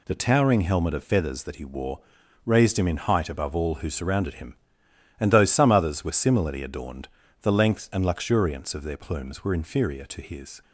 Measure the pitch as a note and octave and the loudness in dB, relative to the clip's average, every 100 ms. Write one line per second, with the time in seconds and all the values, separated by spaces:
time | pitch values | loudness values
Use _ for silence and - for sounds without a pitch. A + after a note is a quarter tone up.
0 | - F#2+ - C3+ C3+ A#2 E2+ F#2 E2+ D2+ | -8 -4 2 4 4 2 2 2 0 -2
1 | - G2+ D#2 C2 - C#2 C#2 C2+ C2 C2+ | 0 0 0 -6 -12 -12 -12 -8 -8 -8
2 | _ _ _ _ - A2+ A2+ - F2+ D#2 | _ _ _ _ 2 6 6 4 0 0
3 | - F2+ E2 D#2 D2 E2 E2 D#2 D#2 - | 0 0 0 -6 -4 -2 -2 -2 -6 -6
4 | F2 G2 D#2+ - B1 - _ _ _ _ | -2 -2 -2 -8 -16 -16 _ _ _ _
5 | _ _ G#2+ A2 G2 - C#3 G#2 D#2+ C#2+ | _ _ 4 6 6 4 6 6 2 -4
6 | E2 - C3+ A#2+ D#2 C2+ C2+ C2 B1+ B1+ | -6 -2 2 2 0 -4 -8 -10 -10 -12
7 | - _ _ _ G#2+ G2+ A2 G2+ - F#2+ | -16 _ _ _ 0 2 2 0 -4 -2
8 | F#2 E2+ - A#2 F2+ C#2 - D#2 D2 C#2+ | 0 -2 0 2 2 -4 -10 -10 -8 -10
9 | - D#2+ C2 B1 G2 F2 D#2+ C#3 G2+ C2+ | -8 -8 -8 -8 -4 -4 -2 -2 -2 -4
10 | C#2 - - C#2+ C2+ - _ | -12 -14 -12 -14 -14 -20 _